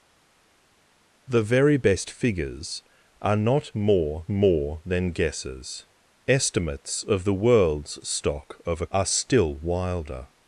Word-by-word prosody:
The 115 -2 +4
very 135 +7 +5
best 95 -8 +1
figures 85 - -4 0.4
are 105 +2 +1
not 130 +8 +1
more 85 -7 +1
more 85 -7 +2
than 90 -1 -1
guesses; 65 -5 -5 0.4
estimates 105 - 0
of 90 - -1
the 100 - +2
world's 95 -8 +2
stock - - -4
of 85 -2 -3
a - - -3
are 95 -1 +1
still 75 - +3
wilder. 85 -5 -5
90 Hz, 115 wpm, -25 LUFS, 80-105 Hz, 0.4 s, very